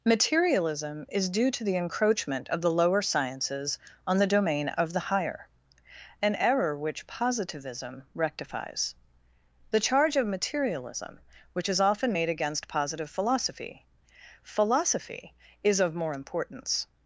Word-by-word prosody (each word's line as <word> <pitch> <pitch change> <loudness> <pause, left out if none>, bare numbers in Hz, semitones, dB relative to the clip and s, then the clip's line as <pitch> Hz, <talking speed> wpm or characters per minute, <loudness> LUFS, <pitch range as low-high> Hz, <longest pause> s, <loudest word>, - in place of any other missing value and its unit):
Materialism 190 - +3
is 195 -2 0
due 230 +8 +2
to 240 - -4
the 195 -3 +1
encroachment 175 - 0
of 165 - -1
the 170 0 +3
lower 175 +5 +4
sciences 140 -1 -1 0.3
on 185 +1 +3
the 200 0 +3
domain 155 -8 +2
of 165 +3 -1
the 185 - +1
higher: 195 -1 -2 0.8
an 210 0 +4
error 205 - +2
which 155 +1 -5
Positivism 140 - -4
rectifies 155 - -3 0.8
The 220 -1 +3
charge 285 +6 +4
of 270 -3 +3
Materialism 200 - -3 0.3
which 180 +2 -2
is 195 0 +2
often 210 +5 +3
made 165 -4 +1
against 155 -2 -2
Positive 155 +1 -2
philosophy 235 - -2 0.6
philosophy 295 - 0 0.3
is 205 -1 +5
of 175 -3 +2
more 165 -2 -3
importance. 65 - -3
180 Hz, 130 wpm, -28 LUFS, 150-215 Hz, 0.8 s, is